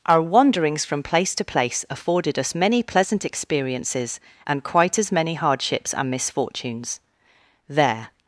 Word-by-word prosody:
Our 165 -1 +7
wanderings 170 - +4
from 145 -1 -4
place 170 +3 +1
to 210 - -2
place 120 -7 -1
afforded 160 +1 -2
us 135 +5 -2
many 205 +8 +3
pleasant 195 -2 +1
experiences 130 -4 -3 0.3
and 145 -2 -2
quite 175 +3 +3
as 215 -2 0
many 165 -2 +1
hardships 140 -4 0
and 135 -1 -3
misfortunes. 120 -2 -4 0.7
There 140 -7 +1
155 Hz, 140 wpm, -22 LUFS, 135-180 Hz, 0.7 s, Our